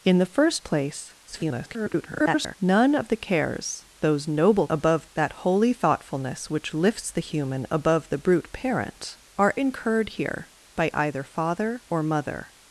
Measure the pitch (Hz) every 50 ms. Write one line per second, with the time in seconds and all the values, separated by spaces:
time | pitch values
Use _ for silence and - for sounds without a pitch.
0 | _ 190 180 180 185 185 - - 302 330 320 - - - 180 151 139 147 - -
1 | - - - - - - - - 165 156 123 120 143 - - 233 214 - - 156
2 | - - - - 302 302 156 294 - - - - 190 180 190 208 247 277 294 269
3 | 226 - 226 220 - - 190 156 139 123 - - - - - - - - - -
4 | - 156 151 143 147 156 151 147 160 202 226 202 156 143 165 147 139 160 165 156
5 | - - - 165 151 135 - - - 185 185 202 220 240 240 - - 160 143 -
6 | - - - 139 131 127 151 - - - 156 151 - - - 156 170 208 226 -
7 | - - - 175 160 - - 151 143 131 131 131 127 - - 156 143 165 165 160
8 | - - - 143 - 185 180 160 - - - - - 262 240 151 101 - - -
9 | - - - - - - _ - 202 202 - - 277 269 254 - - 226 220 220
10 | 220 208 - - 147 - - - - - _ - - - - - 165 151 - 143
11 | 147 151 143 135 139 - - - 160 165 170 170 214 220 233 240 - - 175 160
12 | 151 156 156 151 143 - - 60 - - - - - -